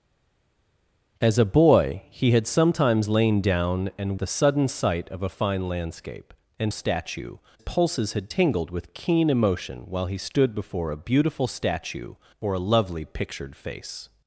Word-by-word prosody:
As 115 +1 +3
a 115 - +6
boy 95 - +6
he 125 -2 +2
had 115 -2 +4
sometimes 125 -7 +3
lain 110 -1 +3
down 95 0 0
and 100 -1 -4
the 95 - -4
sudden 145 -2 +3
sight 85 -7 -2
of 95 - -11
a 95 - -2
fine 95 +1 -2
landscape; 85 -2 -8 0.3
and 110 -1 -1
statue - - -5 0.2
pulses 165 -12 -1
had 105 -1 -6
tingled 115 - 0
with 85 0 -8
keen 165 - +1
emotion 95 - 0
while 90 +6 -5
he 95 +2 -5
stood 130 +5 +1
before 95 -6 -5
a 75 - -5
beautiful 135 - +1
statue - - -5 0.2
or 100 -3 -2
a 90 -1 -4
lovely 95 -8 +1
pictured 70 -1 -8
face. - - -11
100 Hz, 150 wpm, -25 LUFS, 90-125 Hz, 0.3 s, a